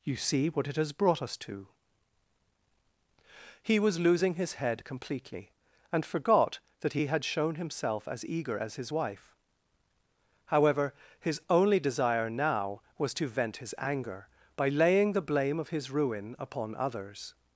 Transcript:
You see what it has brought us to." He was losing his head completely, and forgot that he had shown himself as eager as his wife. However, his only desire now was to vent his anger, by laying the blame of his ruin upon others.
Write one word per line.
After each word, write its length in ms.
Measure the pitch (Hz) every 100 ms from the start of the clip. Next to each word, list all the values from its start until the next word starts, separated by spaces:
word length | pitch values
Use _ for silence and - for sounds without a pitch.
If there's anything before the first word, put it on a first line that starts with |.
You 120 | -
see 340 | 127 - 139 156
what 180 | 156 139
it 100 | 143
has 160 | 156
brought 280 | - 196 160
us 160 | 131 -
to." 300 | - 98 95 _ _ _ _ _ _ _ _ _ _ _ _ _ _ _ _ - - -
He 180 | - 214
was 200 | 208 170
losing 340 | 170 175 185
his 200 | 170 180
head 300 | - 127 117
completely, 680 | - 131 - 135 - 90 98 _ _ _ _
and 120 | 165
forgot 540 | - 160 180 202 117 - _ _
that 140 | 160
he 120 | -
had 180 | 143 156
shown 320 | - - 156
himself 520 | 156 165 - 123 107 -
as 180 | 120
eager 320 | - 165 135 104
as 200 | 110 -
his 140 | 120
wife. 440 | 151 127 98 - _ _ _ _ _ _ _ _ _ _ _ _
However, 460 | 151 147 139 143 - - _
his 220 | 165 147 -
only 300 | 175 202 196
desire 500 | 143 127 123 117 113
now 540 | 117 151 113 98 101 _ -
was 160 | 143
to 120 | - 147
vent 300 | 117 113 -
his 160 | 123 -
anger, 500 | 135 143 113 95 - _ _
by 140 | - 139
laying 440 | 143 165 190 208
the 80 | 190
blame 380 | 151 147 135 165
of 100 | 151
his 200 | 160 131
ruin 460 | 139 139 104 104 135
upon 360 | - 131 110
others. 600 | 110 131 117 98 104 - _ _